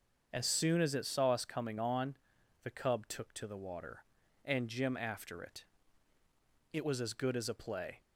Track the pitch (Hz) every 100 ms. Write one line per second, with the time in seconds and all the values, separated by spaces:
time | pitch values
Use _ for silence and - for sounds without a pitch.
0 | _ _ _ 127 - - 160 170 160 135
1 | 110 - 131 120 - - 117 107 117 127
2 | 135 135 _ _ _ _ 123 - 135 117
3 | - - 113 - 107 101 95 87 82 -
4 | _ _ _ _ - 135 117 117 131 127
5 | 113 101 - 87 90 - - _ _ _
6 | _ _ _ _ _ _ _ 156 151 127
7 | 117 - 131 123 117 110 - 98 82 -
8 | _